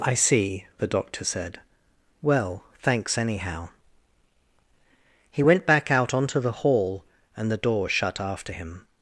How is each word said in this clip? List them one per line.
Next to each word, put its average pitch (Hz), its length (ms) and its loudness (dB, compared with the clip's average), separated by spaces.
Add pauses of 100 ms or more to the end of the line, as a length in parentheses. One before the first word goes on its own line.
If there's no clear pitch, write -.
"I 127 120 0
see," 98 500 2 (140)
the 107 80 -2
Doctor - 360 -4
said. - 360 -8 (600)
"Well, 113 420 0 (180)
thanks 120 360 0
anyhow." 92 520 -4 (1600)
He 147 120 0
went 175 240 6
back 151 240 4
out 127 240 2
onto 135 260 0
the 120 120 0
hall 98 520 2 (320)
and 110 140 -2
the 110 60 0
door 104 320 0
shut - 320 -2
after 98 320 -6
him. 87 360 -12 (160)